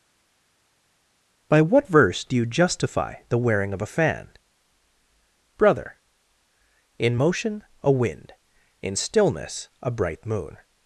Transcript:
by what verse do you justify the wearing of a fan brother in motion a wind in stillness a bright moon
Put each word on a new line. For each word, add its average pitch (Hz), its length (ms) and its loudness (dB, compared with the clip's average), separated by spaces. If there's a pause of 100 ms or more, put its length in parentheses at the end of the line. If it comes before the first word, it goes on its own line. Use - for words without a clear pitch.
(1500)
by 151 120 6
what 208 260 4
verse 139 380 4
do 127 120 -6
you 120 100 0
justify 127 720 -2 (120)
the 123 100 0
wearing 101 360 0
of 95 80 -6
a 104 100 -8
fan 117 380 -2 (1300)
brother 196 400 0 (1000)
in 120 200 0
motion 185 480 -2 (180)
a 143 80 2
wind 120 440 -2 (460)
in 98 140 -6
stillness 120 760 -2 (140)
a 131 80 -4
bright 98 340 -4
moon 107 340 -8 (280)